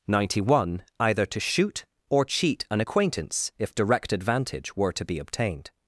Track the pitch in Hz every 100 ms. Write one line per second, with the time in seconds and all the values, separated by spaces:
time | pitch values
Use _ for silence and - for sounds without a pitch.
0 | - 104 101 107 101 143 87 87 - _
1 | 113 107 101 107 - - 202 - - _
2 | _ 139 139 - 170 - - 107 113 208
3 | 196 - 78 - - - 107 - 104 123
4 | - 101 92 123 131 71 - - 98 -
5 | 85 82 73 - 110 73 - _